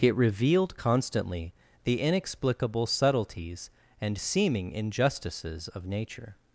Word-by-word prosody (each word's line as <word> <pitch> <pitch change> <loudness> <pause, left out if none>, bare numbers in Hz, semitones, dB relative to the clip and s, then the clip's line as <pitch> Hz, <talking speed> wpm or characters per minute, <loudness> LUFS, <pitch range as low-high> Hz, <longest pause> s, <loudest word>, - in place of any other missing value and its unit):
It 125 -2 +6
revealed 130 - +3
constantly 105 -8 0 0.3
the 120 0 +1
inexplicable 130 - 0
subtleties 110 -10 +1 0.3
and 105 -1 -2
seeming 110 - +1
injustices 110 - -2
of 95 -3 -11
nature. 105 +2 -7
115 Hz, 100 wpm, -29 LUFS, 100-130 Hz, 0.3 s, It